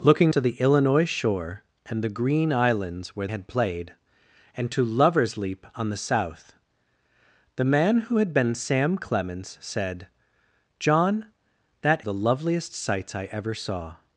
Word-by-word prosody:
Looking 155 +2 +7
to 155 -2 +3
the 125 -3 0
Illinois 140 +4 +5
shore 95 - -2 0.2
and 110 -1 -4
the 105 -3 -4
green 150 +7 +1
islands 100 -9 0
where 100 -1 -4
had 100 -2 -8
played, 90 -8 -2 0.6
and 120 -1 -3
to 130 -2 +1
Lover's 120 0 +3
Leap 95 -2 -6
on 115 -2 -4
the 105 - -4
south, 100 - -3 1.0
the 130 - 0
man 165 - +4
who 230 -1 0
had 210 -7 +1
been 120 -4 +3
Sam 135 +8 +1
Clemens 90 - -5
said: 95 -3 -5 0.7
"John, 185 +9 +3 0.5
that 155 -4 +2
the 105 - -4
loveliest 160 +11 -1
sights 95 0 -4
I 95 -1 -6
ever 110 +1 -5
saw. 90 -6 -7
120 Hz, 150 wpm, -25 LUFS, 100-150 Hz, 1.0 s, Looking